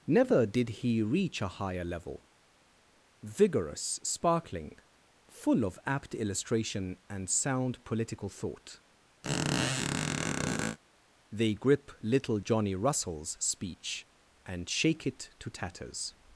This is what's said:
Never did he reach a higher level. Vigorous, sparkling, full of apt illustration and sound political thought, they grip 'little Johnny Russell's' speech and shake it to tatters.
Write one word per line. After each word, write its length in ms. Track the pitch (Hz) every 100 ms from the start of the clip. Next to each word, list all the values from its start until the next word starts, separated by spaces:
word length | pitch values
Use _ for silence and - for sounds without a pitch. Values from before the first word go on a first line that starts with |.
| -
Never 380 | 185 254 170
did 240 | 107 123 117
he 320 | 107 123 113
reach 400 | 107 165 180 -
a 60 | 95
higher 380 | - 98 92
level. 400 | 87 85 71 69 _ _ _ _ _ _ _ _ _ _
Vigorous, 760 | 107 107 208 135 78 - - -
sparkling, 760 | - - 170 170 - 87 73 - _ _ _ _ _
full 360 | - 294 240
of 160 | 98 -
apt 300 | - 139 -
illustration 840 | - 107 92 - 113 110 107 92 - _
and 200 | 98 92
sound 540 | - 143 131 127 117
political 460 | - 113 113 110 98
thought, 520 | - 95 - - - _ _ _ _ 65 - - - 131 131 - - - - 50 - - 57 55 57 _ _ _ _ _
they 240 | 104 113
grip 380 | 104 127 143 - -
'little 380 | 110 135 - 107
Johnny 360 | 92 110 104
Russell's' 640 | 92 120 147 - 78 78 -
speech 680 | - - 95 - - - - _ _ _
and 240 | - 90 87
shake 360 | - 156 160
it 260 | - - - -
to 100 | -
tatters. 640 | - 90 - - - - - -